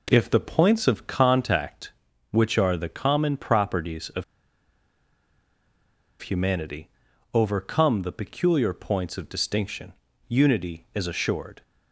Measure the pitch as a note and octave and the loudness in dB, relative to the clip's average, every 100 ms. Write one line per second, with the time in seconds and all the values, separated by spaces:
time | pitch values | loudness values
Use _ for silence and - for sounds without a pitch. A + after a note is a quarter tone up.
0 | - B2 - A2+ - - F#3 A3 - G#2+ | 4 2 4 0 2 2 4 4 2 0
1 | - - B2+ C3 A#2+ E2+ D2 _ - _ | -6 2 4 4 2 -2 -2 _ -20 _
2 | _ _ _ G#2+ A2 - F#2+ F2 E2 - | _ _ _ 0 2 2 2 0 -4 -2
3 | C3+ D3 D3+ C#3 - A2 G#2 F2+ E2 D#2+ | 0 0 0 -4 2 2 2 -2 -4 -8
4 | - - - _ _ _ _ _ _ _ | -8 -8 -10 _ _ _ _ _ _ _
5 | _ _ _ _ _ _ _ _ _ _ | _ _ _ _ _ _ _ _ _ _
6 | _ _ - F2+ F#2 F#2 D#2 D2+ E2 _ | _ _ -6 -2 0 -2 -4 -10 -14 _
7 | _ _ _ A#2 G#2+ G2+ - - D#3 G#2+ | _ _ _ 0 0 -2 -2 2 2 2
8 | F2+ - G2+ - F3 E3 G#2+ F2 - G2 | -2 -8 -10 -2 0 2 0 -2 -2 -2
9 | F2+ - E2+ F#2 - G#2 G2 - F#2+ - | -2 -8 -10 -8 -4 -4 -4 -8 -14 -20
10 | _ _ _ A#2+ C#3+ A2 F2 E2 _ G#2 | _ _ _ 2 2 2 -2 -10 _ -6
11 | F2 - - E2+ D#2 - _ _ _ | -4 -4 -4 -4 -6 -18 _ _ _